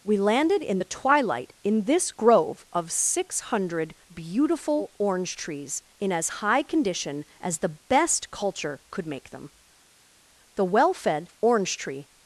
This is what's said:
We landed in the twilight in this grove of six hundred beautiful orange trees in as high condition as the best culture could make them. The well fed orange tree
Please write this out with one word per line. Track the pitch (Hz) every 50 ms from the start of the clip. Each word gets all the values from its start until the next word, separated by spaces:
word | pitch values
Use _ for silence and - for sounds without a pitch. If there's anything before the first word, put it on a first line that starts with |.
| _
We | 202 214
landed | 196 196 208 220 262 311 330 392 392 302
in | - 196
the | 190 -
twilight | - - - - 262 285 294 262 190 131 120 127 - - _ -
in | 202 214 220
this | 196 208 302 359 - -
grove | - - 220 233 233 185 156 - 170 - - _
of | - 175 170 170
six | - - - - - 349 370 - - -
hundred | - - - 208 190 175 170 165 160 160 - _ _ _ 165
beautiful | 170 160 165 180 240 302 285 339 277 - - 196 202 202 - _
orange | _ 208 202 185 185 185 175 -
trees | - - - 151 143 143 135 - - _ _ _ _
in | 202 190
as | 180 165 - - - -
high | 220 202 226 277
condition | 302 - - 320 262 196 170 - - 160 139 147 147 _ - _
as | - 180 165 -
the | - 180
best | 151 - _ _ 254 269 339 330 - - - -
culture | - - 208 196 185 - - 151 143 131 _ _
could | - - 170
make | 156 143 127 _ -
them. | - 135 147 156 _ _ _ _ _ _ _ _ _ _ _ _ _ _ _ _ _ _ _ _ _
The | - 196
well | 180 185 226 285 359 370
fed | - - 202 156 151 175 - _ _
orange | - 233 240 214 190 - -
tree | - - 175 135 135 139 _ _ _ _